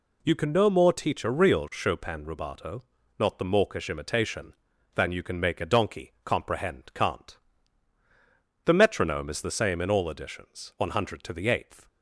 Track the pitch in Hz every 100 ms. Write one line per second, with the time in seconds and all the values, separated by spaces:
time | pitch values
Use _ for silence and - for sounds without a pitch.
0 | _ _ - 160 151 165 208 180 175 170
1 | 160 - 104 139 190 90 73 - - 85
2 | - 80 73 78 76 69 82 110 - _
3 | _ - 104 - 92 101 92 90 - 80
4 | - 117 110 - - _ _ _ _ -
5 | 90 90 - 90 90 82 82 120 104 -
6 | 64 _ - 92 - 85 92 65 - -
7 | 101 65 - - _ _ _ _ _ _
8 | _ _ _ _ _ _ - 175 220 -
9 | 82 71 71 76 87 - 107 85 90 104
10 | 82 73 67 - - - - _ 92 107
11 | 95 80 - 85 104 110 - - - _